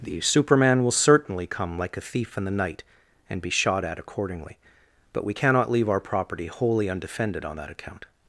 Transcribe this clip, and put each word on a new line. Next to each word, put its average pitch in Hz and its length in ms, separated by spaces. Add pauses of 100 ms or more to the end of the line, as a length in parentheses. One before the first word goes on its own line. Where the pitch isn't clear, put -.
The 82 160
Superman 131 640
will 120 80
certainly 110 540
come 87 320
like 87 180
a 95 60
thief - 340
in 101 100
the 95 60
night, 95 320 (460)
and 98 100
be 87 120
shot 95 340
at 87 140
accordingly; 90 580 (560)
but - 100
we 101 120
cannot 131 360
leave 117 200
our 98 100
property 90 460
wholly 110 420
undefended 92 560
on 76 140
that 71 120
account. - 360 (220)